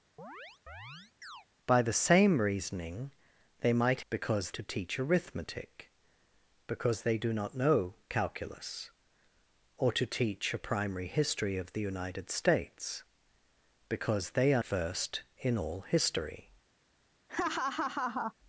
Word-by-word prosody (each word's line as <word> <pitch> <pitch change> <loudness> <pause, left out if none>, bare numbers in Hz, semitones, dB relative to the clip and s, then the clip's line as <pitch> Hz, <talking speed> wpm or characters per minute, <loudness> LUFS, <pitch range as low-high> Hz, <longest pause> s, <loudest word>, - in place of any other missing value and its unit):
By 125 -1 +6
the 115 -2 -1
same 175 - +7
reasoning 100 +4 -3 0.5
they 120 -1 +4
might 125 +2 +3
because 105 -5 -1
to 115 - -7
teach 100 +2 -5
arithmetic 140 - -2 0.8
because 120 -3 -1
they 115 -1 +1
do 115 +1 -1
not 105 +2 -4
know 130 -9 +3
calculus - - -4 0.9
or - - +2
to - - +1
teach 110 -6 -1
a - - -3
primary 95 -3 -3
history 105 - 0
of 90 -1 -7
the 110 - -4
United 95 -2 -6
States - - 0 0.9
because 100 -5 -1
they 135 +2 +4
are 120 - +2
versed 90 -3 -2 0.2
in 125 -3 0
all 95 -1 -5
history. - - 0
110 Hz, 105 wpm, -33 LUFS, 95-125 Hz, 0.9 s, same